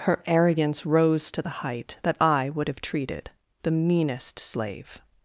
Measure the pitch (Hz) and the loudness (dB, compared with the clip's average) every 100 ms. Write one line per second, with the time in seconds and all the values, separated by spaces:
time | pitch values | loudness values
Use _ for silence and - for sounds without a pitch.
0 | - 170 - 165 170 160 151 147 151 160 | 0 -2 2 4 4 4 0 -2 2 4
1 | 160 160 - - 160 - 139 120 - - | 4 2 0 -6 -6 -8 -6 -8 -10 -4
2 | 170 156 160 147 131 151 147 139 - 156 | -4 2 2 2 0 -2 -4 -4 -6 -4
3 | 131 76 - _ _ _ - 160 170 170 | -4 -8 -12 _ _ _ 0 2 4 4
4 | 156 123 - - - 123 107 95 135 - | 2 -2 -6 -6 -6 -4 -6 -8 -16 -20
5 | _ _ | _ _